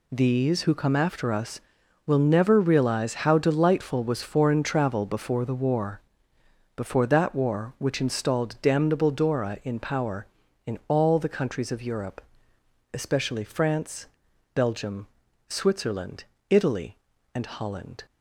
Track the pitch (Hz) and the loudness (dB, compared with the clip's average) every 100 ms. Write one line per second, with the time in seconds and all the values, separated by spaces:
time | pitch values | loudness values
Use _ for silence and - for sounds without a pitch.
0 | _ 123 127 123 135 175 - 151 139 139 | _ 2 2 4 2 0 0 0 0 0
1 | 160 - 123 107 113 - _ _ _ _ | 0 -2 -4 -2 -4 -14 _ _ _ _
2 | - 147 143 165 185 220 170 156 123 113 | 0 4 6 4 6 4 6 4 4 0
3 | 113 - 151 160 160 156 170 190 - 127 | -2 -2 2 4 4 2 2 2 0 -4
4 | 117 117 - 151 151 151 147 156 139 113 | -2 -4 -2 2 2 2 0 0 0 0
5 | 101 107 - 123 123 127 131 123 101 104 | -2 -6 -2 -2 -2 -2 0 0 -2 -10
6 | _ _ _ _ _ _ _ - 120 135 | _ _ _ _ _ _ _ -12 -2 0
7 | 120 147 175 135 131 104 113 - 135 - | 4 4 2 -2 -2 -4 -8 -4 -4 -2
8 | 131 - 143 123 117 - 143 139 156 151 | -4 -2 -2 -2 -4 -2 0 2 2 2
9 | 156 135 156 143 101 104 131 117 - 139 | 0 2 0 0 -4 -6 -6 -8 -4 -4
10 | 117 98 - _ _ _ - 113 - 151 | -2 -6 -10 _ _ _ -10 -10 -2 2
11 | 160 160 156 - 127 - 120 117 120 113 | 4 2 0 -4 -4 -4 -6 -6 -6 -6
12 | 95 - - _ _ _ _ _ _ 156 | -8 -12 -20 _ _ _ _ _ _ -12
13 | - 143 - 117 104 - 160 156 - - | 0 0 0 -4 -6 0 0 0 -4 -14
14 | - _ _ _ _ - 120 113 107 101 | -16 _ _ _ _ 0 0 0 -6 -8
15 | 101 _ _ _ _ - 196 190 117 95 | -12 _ _ _ _ 0 0 0 -4 -4
16 | 92 98 - _ _ 202 185 101 - - | -8 -12 -20 _ _ 4 4 -2 -6 -16
17 | _ _ _ 123 110 - 107 98 - - | _ _ _ -10 -8 -8 -8 -8 -12 -18
18 | - _ | -20 _